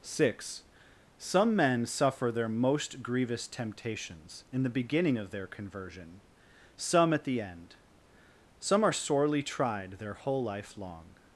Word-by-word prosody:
Six, - - -1 0.6
Some 210 +4 +4
men 125 - +4
suffer 125 +1 +1
their 115 -1 -1
most 130 +3 0
grievous 120 -1 -2
temptations 105 -7 -8
in 130 0 0
the 130 - +1
beginning 130 +2 +1
of 100 -3 -9
their 100 -1 -8
conversion, 95 -3 -13 0.5
some 170 -2 +5
at 150 - +1
the 130 -3 -1
end. 90 -5 -11 0.8
Some 200 +2 +4
are 205 - +5
sorely 145 0 +2
tried 105 -8 -2
their 100 +1 -9
whole 135 +1 -2
life 100 -2 -7
long. 90 -3 -14
120 Hz, 135 wpm, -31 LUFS, 100-135 Hz, 0.8 s, some